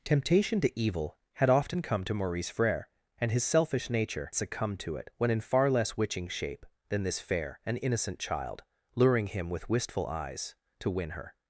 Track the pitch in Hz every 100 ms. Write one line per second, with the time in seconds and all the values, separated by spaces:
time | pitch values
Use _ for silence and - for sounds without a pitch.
0 | - 147 - 180 208 214 139 - 110 87
1 | 76 _ _ - 131 131 - 180 - 107
2 | 95 107 92 87 85 - 113 78 - _
3 | _ _ 117 117 - 160 165 127 - 117
4 | 110 - 69 - 95 - 107 98 - 69
5 | - _ 117 113 - 131 139 127 107 -
6 | 107 95 90 - 73 - - _ _ 104
7 | 95 - - 90 73 - - 117 131 117
8 | - - - 78 65 50 _ _ _ 117
9 | 127 120 101 101 85 87 - 117 - -
10 | 82 80 71 67 - _ _ _ 107 90
11 | 82 82 - _